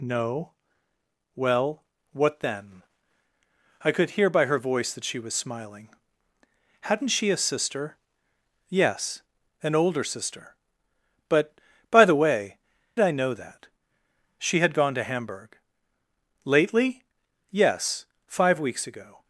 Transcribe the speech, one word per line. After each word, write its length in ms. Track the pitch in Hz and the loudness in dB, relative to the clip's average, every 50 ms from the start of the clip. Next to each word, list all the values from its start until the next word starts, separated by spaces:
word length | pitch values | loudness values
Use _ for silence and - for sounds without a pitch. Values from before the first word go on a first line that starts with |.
| 135 | -4
"No? 500 | 123 123 120 117 113 123 147 175 - _ _ _ _ _ _ _ _ _ _ _ _ _ _ _ _ _ | -2 -2 -2 -2 -2 -4 -6 -8 -10 _ _ _ _ _ _ _ _ _ _ _ _ _ _ _ _ _
well, 480 | 131 131 127 123 123 131 147 156 _ _ _ _ _ _ _ | -2 0 2 2 2 2 -2 -4 _ _ _ _ _ _ _
what 280 | _ 135 147 151 147 _ | _ 2 2 2 2 _
then?" 420 | - 131 107 101 101 101 95 92 _ _ _ _ _ _ _ _ _ _ _ _ _ _ _ _ _ _ _ _ - | -6 -6 -6 -6 -12 -20 -20 -20 _ _ _ _ _ _ _ _ _ _ _ _ _ _ _ _ _ _ _ _ -2
I 80 | 156 | 0
could 200 | 151 - 175 160 | 2 2 0 0
hear 200 | - - 202 185 | 2 0 0 2
by 140 | 165 170 143 | 4 2 2
her 120 | 127 143 | 2 0
voice 360 | 131 117 131 131 123 117 - - | -2 -2 -2 -2 -2 -4 -6 -8
that 100 | 117 - | -10 -10
she 160 | - - 127 | -8 -10 -10
was 160 | 113 113 - | -10 -6 -8
smiling. 540 | - - 131 120 117 110 104 104 104 110 110 _ _ _ _ _ _ _ _ _ _ _ _ _ _ _ _ _ _ | -8 -6 -8 -12 -12 -12 -16 -18 -20 -20 -20 _ _ _ _ _ _ _ _ _ _ _ _ _ _ _ _ _ _
Hadn't 280 | - - 208 220 285 240 | -2 -2 -2 -2 0 -2
she 200 | - - 220 202 | -2 0 0 0
a 80 | 180 | 0
sister? 600 | - - - 143 113 - - - 135 147 151 - _ _ _ _ _ _ _ _ _ _ _ _ _ _ | 0 -2 -4 -4 -4 -6 -6 -6 -8 -10 -12 -14 _ _ _ _ _ _ _ _ _ _ _ _ _ _
Yes; 540 | _ 180 190 175 120 98 - - - - - _ _ _ _ _ _ _ _ | _ 2 4 4 2 2 -2 -10 -10 -10 -14 _ _ _ _ _ _ _ _
an 140 | - 151 156 | -4 0 2
older 280 | 156 165 185 165 143 120 | 2 2 2 0 -2 -4
sister. 520 | - - 120 - - - - - - _ _ _ _ _ _ _ _ _ _ _ _ _ _ _ _ | -6 -8 -8 -8 -10 -10 -12 -20 -20 _ _ _ _ _ _ _ _ _ _ _ _ _ _ _ _
But, 240 | 165 151 151 - _ _ _ _ _ _ _ _ | 2 2 2 0 _ _ _ _ _ _ _ _
by 140 | - 226 220 | 8 8 8
the 100 | 185 160 | 8 6
way, 420 | 139 156 156 131 107 101 98 - _ _ _ _ _ _ _ _ 233 | 2 2 0 0 -2 -4 -10 -16 _ _ _ _ _ _ _ _ 0
I 120 | 208 180 | 0 0
know 220 | 151 135 131 131 120 | 0 -2 -2 -4 -4
that? 340 | 95 87 82 - _ - _ _ _ _ _ _ _ _ _ _ _ _ _ _ _ | -8 -12 -18 -20 _ -20 _ _ _ _ _ _ _ _ _ _ _ _ _ _ _
She 220 | - - - 165 | -6 -2 0 2
had 120 | 170 170 | 2 2
gone 220 | 143 151 143 139 131 | 2 2 0 2 0
to 100 | 127 110 | -4 -4
Hamburg. 520 | 98 131 123 117 107 98 95 107 110 - _ _ _ _ _ _ _ _ _ _ _ _ _ _ _ _ _ _ | -4 -6 -6 -6 -8 -12 -14 -16 -20 -20 _ _ _ _ _ _ _ _ _ _ _ _ _ _ _ _ _ _
"Lately?" 580 | 135 139 147 170 165 - 226 254 262 254 _ _ _ _ _ _ _ _ _ _ _ | 4 4 4 4 4 2 0 0 0 -4 _ _ _ _ _ _ _ _ _ _ _
"Yes; 560 | - 196 196 135 95 90 - - - - - _ _ _ _ _ | 0 2 2 2 2 0 -6 -8 -8 -8 -12 _ _ _ _ _
five 320 | - - 185 180 175 151 | -2 0 2 2 2 2
weeks 260 | 156 131 110 - - | 0 -4 -4 -6 -10
ago." 360 | 127 110 107 98 101 - - _ | -12 -14 -18 -20 -20 -20 -20 _